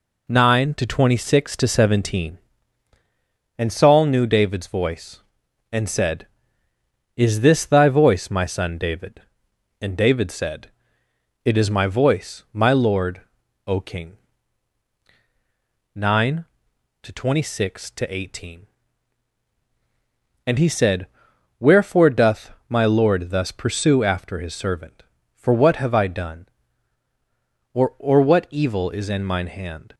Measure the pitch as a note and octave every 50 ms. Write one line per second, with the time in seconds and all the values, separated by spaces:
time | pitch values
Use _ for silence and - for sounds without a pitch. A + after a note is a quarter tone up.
0 | _ _ _ _ _ - A#2 B2+ B2 B2 B2 B2 C3+ D3+ D3 - B2+ A2 - -
1 | C3+ B2 B2 A2+ - - - C#3+ - - - - C3 A#2+ - - A2+ G#2 G#2+ G#2
2 | G2 - - F#2+ E2 D#2+ F#2 - _ _ _ _ _ _ _ _ _ _ _ _
3 | _ _ _ _ _ _ _ _ _ _ _ - A#2 A2+ - - D3+ C#3+ D3 D#3
4 | D#3 D3+ C3 B2+ B2 A2+ A2 G#2+ G#2 F#2+ G2+ F#2 E2+ - - F#2+ F2+ E2 E2 -
5 | - - - _ _ _ _ _ _ _ _ _ _ _ - A2+ A2 G2 - -
6 | G2 E2 E2 E2+ - _ _ _ _ _ _ _ _ _ _ _ _ _ _ _
7 | _ _ _ - A#2+ A#2 G#2+ G#2+ A2+ D3+ D#3+ - - - C#3+ D3 D3 C#3 B2+ D3
8 | D3+ C3+ G2 F#2 - - G2+ F#2 - - - - F2+ E2+ E2+ D#2+ F2+ E2+ E2 D#2
9 | - F#2+ _ - _ _ _ _ _ _ _ _ _ _ _ _ G#2+ G2 F#2 F2
10 | G#2+ A#2+ C3+ B2 G#2 F2 - - - D#2+ D#2 - - _ _ _ _ _ _ _
11 | _ _ _ _ _ _ _ _ _ A#2+ A2 G#2+ A2 G2+ G#2 G2 F#2+ G2 F#2 A#2+
12 | C#3 C#3+ G#2+ F2 - - - - _ _ - G#2 G#2+ A#2+ C3+ C3+ B2 A2 G2+ F#2+
13 | F#2 F2+ F2 - _ _ _ _ _ _ _ _ _ - F#2+ F#2+ - - - F2+
14 | E2 E2 G2 _ _ _ _ _ _ _ _ _ _ _ _ _ _ _ _ _
15 | _ _ _ _ _ _ _ _ _ _ _ _ _ _ _ _ _ _ _ G2+
16 | G2+ G2+ G#2+ A2 A2+ B2+ D3+ E3 E3 _ _ _ _ _ _ _ _ _ _ _
17 | _ - - - - B2+ C3+ D#3 - - - - G#2 F#2+ _ - - - _ -
18 | B2+ - F#2+ F#2+ F#2+ G2 - - - F2 E2+ E2+ G2 _ _ _ _ _ _ _
19 | _ _ _ _ _ _ _ _ _ _ _ _ _ _ _ _ _ _ _ _
20 | _ _ _ _ _ _ _ _ _ B2 B2 B2+ E3+ E3 - - B2 G#2 F#2+ F#2
21 | F#2 _ _ _ _ _ _ _ _ _ _ _ A#2 C#3 F3+ G3+ G3+ - - F3+
22 | E3+ D3+ B2+ A2 A#2 A2 G#2+ - - - - _ _ _ A#2 A#2 A2+ G#2+ G#2+ A2
23 | A2+ G#2+ G2 F#2 F2 F2 F#2+ F#2 F#2 - - - - A#2+ - - - D#3+ C#3+ C3
24 | A2 G2+ F#2 F2 - - G2 E2 F2 E2+ - - - G2 F2+ E2 E2+ - _ _
25 | _ _ _ _ _ _ _ _ _ B2+ B2 A2+ C3+ E3 E3 - C#3 B2 A#2 A2+
26 | G2+ F#2+ F2 F2+ F2 D#2+ D#2+ E2+ F2+ _ _ _ _ _ _ _ _ _ _ _
27 | _ _ _ _ _ _ _ _ _ _ _ _ _ _ _ B2 B2+ B2 _ _
28 | - C#3 C3+ C#3+ C#3 C#3 E3 F3+ - _ C#3+ D3 D3 C3 G#2 F#2+ F2+ F2+ - G2+
29 | G2+ G2+ G2+ G2 G2 F#2+ F#2 F2+ F2 E2+ - G2 F#2+ F2 D#2+ D#2 D2+ - -